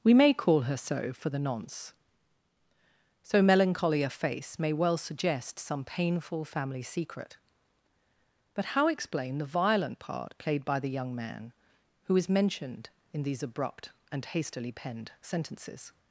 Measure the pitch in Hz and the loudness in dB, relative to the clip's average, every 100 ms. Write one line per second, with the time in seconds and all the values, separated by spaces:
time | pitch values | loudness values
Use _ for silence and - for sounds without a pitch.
0 | 226 247 285 277 - 156 123 135 - 135 | 8 8 8 6 4 4 4 -4 -2 -4
1 | - 127 156 139 143 117 117 - - _ | -4 -4 -4 -2 -2 -4 -6 -12 -14 _
2 | _ _ _ _ _ _ _ _ _ _ | _ _ _ _ _ _ _ _ _ _
3 | _ _ - 208 190 190 190 180 170 151 | _ _ 2 6 8 8 6 4 2 2
4 | 139 - 151 - - - 156 151 175 170 | 0 0 -4 -2 -8 -2 -2 2 2 2
5 | - 147 185 135 - - - 147 131 - | -4 -2 0 0 -6 -12 -6 -6 -4 -2
6 | 175 175 - 165 151 151 135 131 123 - | 0 0 -2 -6 -4 -4 -4 -6 -6 -6
7 | 160 - - - _ _ _ _ _ _ | -6 -8 -14 -16 _ _ _ _ _ _
8 | _ _ _ _ _ - - 277 311 311 | _ _ _ _ _ -6 -2 2 2 0
9 | - 147 127 139 143 170 190 220 147 - | -4 -4 -2 -4 -2 2 4 2 0 -6
10 | - - - - - 147 139 139 139 131 | -6 -6 -6 -6 -2 0 0 -2 -2 -4
11 | 127 120 113 110 113 _ _ _ _ _ | -4 -6 -8 -10 -14 _ _ _ _ _
12 | - 185 175 196 202 - 135 117 - _ | 2 2 4 2 2 0 -8 -10 -16 _
13 | _ 151 143 131 135 113 131 - - _ | _ -4 -4 -4 -6 -4 -4 -6 -20 _
14 | _ 143 - 170 151 - 120 120 135 113 | _ -8 -4 -4 -4 -6 -8 -8 -8 -8
15 | 113 - - 170 156 - - - - _ | -10 -16 -6 -4 -4 -8 -12 -14 -18 _
16 | _ | _